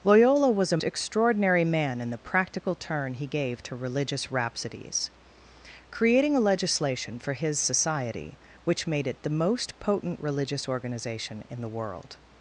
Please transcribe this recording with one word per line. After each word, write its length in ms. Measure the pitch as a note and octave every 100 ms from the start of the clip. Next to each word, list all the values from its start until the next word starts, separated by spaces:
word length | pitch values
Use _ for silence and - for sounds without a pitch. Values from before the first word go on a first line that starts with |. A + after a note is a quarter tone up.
Loyola 460 | F#3+ G#3+ A#3+ C#4+ C#4
was 240 | G3+ F#3
a 40 | E3
extraordinary 800 | - - - G#3+ A#3 G#3 G3 F3+
man 360 | E3 D#3+ D3 A#2+
in 100 | A#2+
the 80 | A#2
practical 560 | - F#3 F#3 F#3 -
turn 400 | E3+ - D3+ C3+
he 140 | B2+ C#3+
gave 340 | D3+ C3 A#2+
to 140 | - B2
religious 560 | B2+ C3 C#3 C#3 -
rhapsodies; 800 | C3 A#2 - A2+ - - - - - - - - - - - -
creating 440 | - A3+ B3 D4 C#4
a 40 |
legislation 800 | G#3 F#3+ F3 - D3 B2+ - A#2+
for 140 | -
his 260 | C3+ D#3+ D3
Society 800 | - B2+ E3 D#3 B2 F#2 D2+ - - -
which 240 | - E3+ -
made 180 | D3 C3+
it 160 | A#2
the 80 | D3+
most 480 | D3+ E3+ A#3+ - -
potent 420 | - G3+ F3 E3+
religious 480 | D3 C#3+ C#3 C#3 -
organization 760 | B2+ B2 A#2+ A#2+ A2+ - A2 -
in 140 | A#2+
the 60 | A2+
world. 500 | A2+ G#2+ F2 - - - -